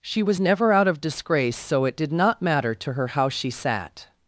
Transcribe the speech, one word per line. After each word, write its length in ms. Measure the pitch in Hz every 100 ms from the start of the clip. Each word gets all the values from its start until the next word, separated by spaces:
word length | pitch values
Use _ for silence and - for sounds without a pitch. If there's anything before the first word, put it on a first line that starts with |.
She 200 | - 220
was 180 | 208 185
never 340 | 185 190 226
out 140 | 196 190
of 140 | 156
disgrace, 560 | 156 - - 156 123 117
so 280 | - 139
it 120 | 131 139
did 160 | 151
not 280 | 165 196 -
matter 320 | 180 147 120
to 200 | 110 -
her 160 | 131 127
how 200 | 143 135
she 220 | - 135
sat. 560 | - 135 107 85 - - _